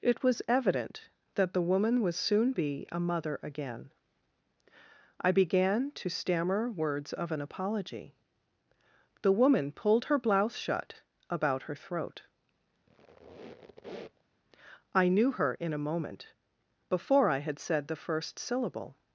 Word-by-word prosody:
It 240 +1 +1
was 255 -2 +3
evident 250 +3 0 0.3
that 190 -3 +1
the 180 - +2
woman 200 +8 +3
was 175 -5 0
soon 220 +8 +3
be 145 - -3
a 170 - -4
mother 170 -4 -2
again. 140 -5 -8 1.3
I 180 - +4
began 195 - +3
to 185 - -5
stammer 185 +6 0
words 150 -8 -3
of 170 -1 -4
an 155 -2 -2
apology. 190 +6 -5 1.1
The 195 - +6
woman 235 - +5
pulled 215 +9 +2
her 290 -1 +3
blouse 210 -2 +2
shut - - -4 0.3
about 150 -6 0
her 145 - -7
throat. 170 +3 -7 2.7
I 185 -1 +6
knew 220 +9 +4
her 140 - 0
in 170 -2 -4
a 150 0 -3
moment, 155 - -5 0.6
before 265 +10 +4
I 135 - +2
had 145 0 -5
said 150 -4 -2
the 160 0 -4
first 160 +1 -5
syllable. 245 0 -4
180 Hz, 130 wpm, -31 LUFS, 155-220 Hz, 2.7 s, The